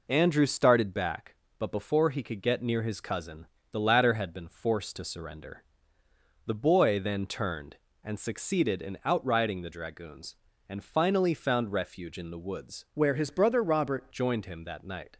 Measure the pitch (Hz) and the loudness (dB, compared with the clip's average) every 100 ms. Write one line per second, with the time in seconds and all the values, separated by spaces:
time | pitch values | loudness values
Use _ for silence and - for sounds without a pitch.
0 | - 139 175 147 143 - 131 120 107 98 | 0 4 4 4 2 6 6 6 4 0
1 | 87 78 - _ _ _ 107 104 - 151 | -2 -4 -12 _ _ _ -4 -4 0 2
2 | 160 131 110 107 120 120 120 117 113 104 | 2 0 -6 -2 0 0 0 0 -2 -6
3 | - 92 82 80 85 _ _ 107 107 120 | -4 -4 -4 -14 -16 _ _ -2 4 6
4 | 123 110 92 90 87 - 117 110 - - | 6 2 -2 -6 -12 -4 -2 0 -4 -10
5 | 87 - 80 80 - - _ _ _ _ | -10 -10 -10 -12 -14 -16 _ _ _ _
6 | _ _ _ _ - 107 139 185 135 101 | _ _ _ _ -6 0 4 6 6 4
7 | 98 101 98 - 101 80 73 - _ _ | 0 -2 -4 -2 -2 -2 -8 -18 _ _
8 | - 107 - 110 - 190 127 95 95 95 | -8 -6 -6 -8 -2 0 2 0 -6 -6
9 | 135 175 127 113 113 92 87 85 82 78 | -2 -2 2 0 0 -2 -8 -8 -10 -10
10 | 82 71 - - _ _ - 98 - 156 | -16 -14 -18 -20 _ _ -10 -10 -4 0
11 | 175 196 180 160 - 123 110 98 90 - | 2 2 2 0 0 0 0 -2 -4 -8
12 | 85 85 85 85 90 85 65 - - - | -10 -8 -10 -8 -6 -8 -10 -18 -12 -2
13 | 147 135 147 - 214 247 190 156 139 131 | 0 0 -2 2 2 2 2 0 0 -4
14 | - - 123 117 98 85 82 78 92 90 | -6 -2 0 0 -4 -10 -10 -12 -10 -10
15 | - | -10